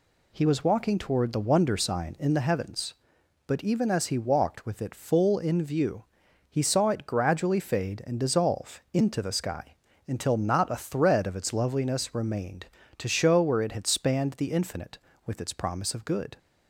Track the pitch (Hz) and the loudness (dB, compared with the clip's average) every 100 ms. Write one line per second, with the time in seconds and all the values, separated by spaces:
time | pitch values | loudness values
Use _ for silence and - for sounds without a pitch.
0 | _ _ _ - 156 139 165 220 220 202 | _ _ _ 0 2 4 2 2 0 -2
1 | - 131 120 117 107 156 156 101 - 90 | 0 0 2 -2 2 4 4 0 0 -2
2 | 80 - 143 151 131 165 - - - - | -4 -2 0 2 2 0 -2 -8 -10 -14
3 | _ _ _ _ - 139 196 226 233 180 | _ _ _ _ -4 -2 0 -2 0 0
4 | - 127 110 143 92 - - - 107 - | 0 -2 2 2 2 -2 -10 -6 -8 -10
5 | - 165 190 202 165 170 147 151 135 120 | 2 4 4 2 0 0 0 -2 -2 -4
6 | - _ _ _ _ 156 147 190 214 208 | -16 _ _ _ _ -2 2 2 2 0
7 | - 120 127 165 180 190 - 107 95 104 | -2 2 2 2 0 -2 0 -2 -2 -6
8 | - 120 131 175 170 - - - _ - | -6 -4 0 2 2 -2 -8 -18 _ 2
9 | 214 - 98 - 101 76 - _ _ _ | 2 0 -4 -4 -4 -8 -12 _ _ _
10 | - 131 135 113 104 139 - 120 - 131 | -8 -2 2 2 2 2 2 -4 -6 2
11 | 170 123 95 92 - 110 123 135 127 127 | 4 4 0 -4 -4 -2 0 0 -2 -2
12 | - 117 113 107 90 92 - _ - - | -4 -4 -4 -4 -6 -12 -18 _ -20 -10
13 | 120 - 160 170 165 117 110 107 - - | -4 2 4 4 4 2 0 -4 -2 0
14 | 143 135 139 - 139 165 180 87 - - | 0 0 -2 -2 -2 0 -2 -6 -10 -16
15 | _ _ - - - - 90 92 98 - | _ _ -10 -8 -8 -4 -4 -4 -6 -6
16 | 110 190 - - _ _ | -4 -4 -4 -14 _ _